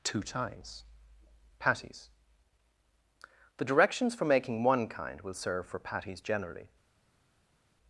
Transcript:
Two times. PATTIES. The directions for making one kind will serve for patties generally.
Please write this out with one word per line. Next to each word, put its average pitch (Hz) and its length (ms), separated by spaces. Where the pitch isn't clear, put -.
Two - 180
times. - 600
PATTIES. - 520
The 147 80
directions 202 480
for - 100
making 127 400
one 127 240
kind 69 320
will 95 140
serve 90 320
for - 120
patties 101 440
generally. 101 480